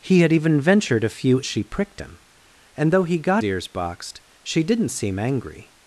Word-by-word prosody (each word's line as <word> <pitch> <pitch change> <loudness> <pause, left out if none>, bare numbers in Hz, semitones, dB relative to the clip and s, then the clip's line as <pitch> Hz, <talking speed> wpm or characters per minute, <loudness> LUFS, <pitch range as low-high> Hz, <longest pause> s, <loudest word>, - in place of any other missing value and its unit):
He 185 -2 +5
had 165 -1 +5
even 160 -2 +3
ventured 160 - +3
a 110 - +1
few 130 +3 +1
she 110 -5 -4
pricked 200 - -7
him, 85 - -15 0.6
and 155 +1 +1
though 190 +1 +4
he 175 0 -1
got 185 -4 +1
ears 95 -4 -3
boxed, 90 -2 -9 0.2
she 165 - 0
didn't 225 - 0
seem 110 -7 -4
angry. 125 +1 -6
140 Hz, 195 wpm, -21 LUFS, 110-180 Hz, 0.6 s, He